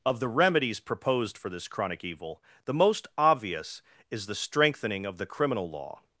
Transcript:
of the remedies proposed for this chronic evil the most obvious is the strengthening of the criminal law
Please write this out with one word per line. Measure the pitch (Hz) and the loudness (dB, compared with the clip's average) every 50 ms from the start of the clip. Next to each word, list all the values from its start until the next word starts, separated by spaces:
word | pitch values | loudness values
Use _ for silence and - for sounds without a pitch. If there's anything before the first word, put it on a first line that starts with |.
| _ | _
of | 131 127 113 | 0 0 0
the | 131 | -2
remedies | 123 113 139 175 190 170 151 135 117 107 - | -2 2 4 4 6 6 4 2 2 -4 -6
proposed | _ - 120 - - 135 131 123 117 101 - | _ -6 -6 -2 2 2 2 2 2 -2 -6
for | - - 101 | -8 -8 -6
this | 90 87 - | -6 -6 -10
chronic | - - - 101 92 87 - - | -8 -4 -4 -2 -2 -2 -4 -6
evil | 90 85 78 85 80 78 _ _ _ - _ _ | -8 -8 -8 -8 -10 -10 _ _ _ -20 _ _
the | - 135 | -4 4
most | 156 185 208 220 - - - _ - | 4 4 4 4 0 -8 -10 _ 4
obvious | 151 156 156 131 110 95 85 78 78 - - - _ _ _ - _ _ | 6 6 4 4 0 -4 -4 -4 -6 -8 -14 -16 _ _ _ -20 _ _
is | 127 110 98 | -8 -6 -6
the | 101 101 | -6 -6
strengthening | - - - - 147 151 151 143 - - 110 104 95 98 | -6 -6 -2 2 4 4 4 4 0 -4 -4 -2 -2 -4
of | 98 92 87 | -6 -4 -6
the | 101 | -8
criminal | - - - 147 139 127 107 90 85 | -8 -2 -2 0 0 0 -2 -2 -4
law | 78 73 69 71 - - _ _ _ _ | -6 -10 -10 -10 -14 -16 _ _ _ _